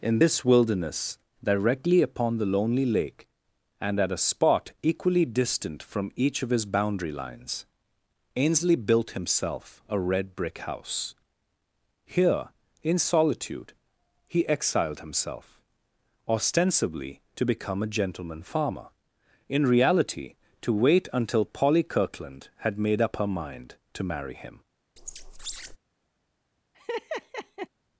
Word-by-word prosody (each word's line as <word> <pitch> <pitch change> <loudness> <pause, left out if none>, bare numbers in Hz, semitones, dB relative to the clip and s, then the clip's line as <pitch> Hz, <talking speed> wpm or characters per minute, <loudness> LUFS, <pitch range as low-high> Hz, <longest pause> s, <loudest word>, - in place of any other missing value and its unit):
In 115 0 +1
this 160 -1 +4
wilderness, 115 -10 +3 0.2
directly 125 - +3
upon 120 -2 0
the 110 - -1
lonely 110 +7 +1
lake, 115 -4 -1 0.5
and 100 0 -1
at 95 -1 +1
a 90 - +2
spot - - +3
equally 175 +2 +2
distant 115 - -1
from 100 -1 -5
each 135 +3 0
of 130 -2 -4
his 115 -3 +2
boundary 100 -4 -1
lines, 65 -4 -7 0.7
Ainsley 165 +5 +4
built 115 +1 +2
himself 90 -2 -2
a 105 -1 -1
red 95 +1 -2
brick - - -5
house. - - -5 0.9
Here, 180 0 +2 0.3
in 165 +3 +1
solitude, 160 -5 +1 0.5
he 170 0 0
exiled 85 - 0
himself; - - -4 0.7
ostensibly 110 - +1
to - - -1
become 100 +1 -2
a 110 0 -5
gentleman 90 -5 -4
farmer; 150 - -3 0.6
in 140 +1 +2
reality 125 - +3 0.3
to 120 - 0
wait 140 - +4
until 115 -3 +1
Polly 150 +9 +3
Kirkland 70 - -4
had 105 -2 -3
made 105 +1 +1
up 115 - +1
her 105 - -1
mind 75 -10 -7 0.2
to 95 - -5
marry 90 - -6
him. - - -16
110 Hz, 115 wpm, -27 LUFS, 95-140 Hz, 0.9 s, this